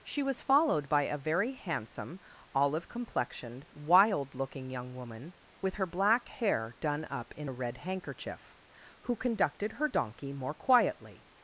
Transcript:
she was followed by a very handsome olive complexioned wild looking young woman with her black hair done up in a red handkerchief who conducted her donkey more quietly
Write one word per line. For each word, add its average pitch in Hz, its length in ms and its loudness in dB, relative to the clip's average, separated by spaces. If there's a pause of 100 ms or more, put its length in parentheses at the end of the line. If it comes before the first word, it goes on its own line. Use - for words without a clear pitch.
she - 200 -2
was 269 180 0
followed 269 480 4
by 147 140 4
a 127 140 -2
very 165 360 0
handsome 139 680 -4 (340)
olive 143 320 2
complexioned 131 840 -4
wild 156 600 4
looking 131 340 -4
young 127 260 -6
woman 123 400 -8 (260)
with 190 140 -2
her 202 100 2
black 196 440 0
hair 120 520 0
done 151 300 0
up 123 260 -6
in 147 140 -4
a 135 40 -4
red 120 260 -4
handkerchief 151 800 -8 (440)
who 240 140 0
conducted 202 580 0
her 294 140 -2
donkey 139 480 -2
more 139 200 -4
quietly 139 720 2 (180)